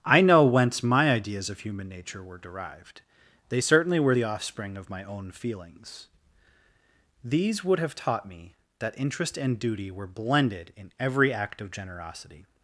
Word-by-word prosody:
I 155 Hz, +7 st, +8 dB
know 170 Hz, -5 st, +9 dB
whence 125 Hz, -2 st, +3 dB
my 130 Hz, +4 st, +4 dB
ideas 105 Hz, -4 st, -3 dB
of 100 Hz, -1 st, -12 dB
human 100 Hz, -2 st, -10 dB
nature 95 Hz, +1 st, -13 dB
were 90 Hz, -1 st, -17 dB
derived. 90 Hz, +1 st, -15 dB, 0.5 s
They 125 Hz, +2 st, -1 dB
certainly 160 Hz, +6 st, +4 dB
were 135 Hz, -4 st, +3 dB
the 120 Hz, -2 st, +2 dB
offspring 105 Hz, -1 st, -7 dB
of 95 Hz, 0 st, -15 dB
my 95 Hz, 0 st, -11 dB
own 100 Hz, -2 st, -12 dB
feelings. 95 Hz, -3 st, -12 dB, 1.1 s
These 185 Hz, -, -1 dB
would 185 Hz, 0 st, +2 dB
have 165 Hz, -2 st, -4 dB
taught 100 Hz, -, -4 dB
me 85 Hz, -1 st, -20 dB, 0.3 s
that 110 Hz, -1 st, -5 dB
interest 145 Hz, +5 st, -4 dB
and 125 Hz, -4 st, -3 dB
duty 105 Hz, -4 st, -5 dB
were 100 Hz, +1 st, -12 dB
blended 110 Hz, -, -1 dB
in 95 Hz, -4 st, -19 dB
every 135 Hz, +1 st, +2 dB
act 105 Hz, -1 st, -7 dB
of 100 Hz, -3 st, -12 dB
generosity. 90 Hz, -4 st, -14 dB
110 Hz, 165 wpm, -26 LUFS, 95-135 Hz, 1.1 s, know